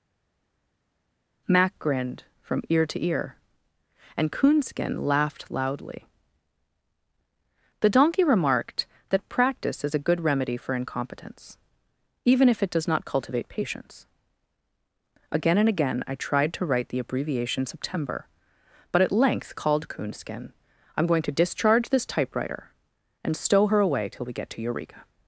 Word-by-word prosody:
Mac 185 +1 +4
grinned 130 -4 -3 0.2
from - - -3
ear 160 0 +4
to 155 - -5
ear, 170 -1 -2 0.8
and 155 -1 0
Coonskin 285 - +2
laughed 145 +1 0
loudly. 135 +2 -5 1.8
The 210 - +6
donkey 305 - +5
remarked 155 - +2 0.2
that 195 0 0
practice 250 - 0
is 145 +1 -2
a 150 -2 -1
good 175 0 +2
remedy 135 -6 0
for 125 +2 -5
incompetence, 125 -1 -7 0.7
even 255 +1 +7
if 230 -4 +3
it 195 - 0
does 165 -1 -1
not 160 -2 0
cultivate 125 -3 -3
patience. - - -7 1.3
Again 165 +3 +3
and 215 +1 +5
again 150 - 0
I 135 - -4
tried 145 +4 0
to 185 - -3
write 125 -5 -1
the 125 - -2
abbreviation 130 0 -2
"September," 150 +4 -6 0.6
but 175 - +4
at 185 - +4
length 245 +4 +2
called 150 +1 0
"Coonskin, 105 0 -9 0.4
I'm 155 - +2
going 165 -1 +3
to 145 0 -2
discharge 220 +6 +3
this 265 -2 +2
typewriter, - - -4 0.5
and - - 0
stow 200 +5 +4
her 210 0 +3
away 140 - +1
till 125 - -8
we 125 - -8
get - - -8
to - - -9
Eureka." 120 +1 -6
155 Hz, 140 wpm, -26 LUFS, 130-200 Hz, 1.8 s, even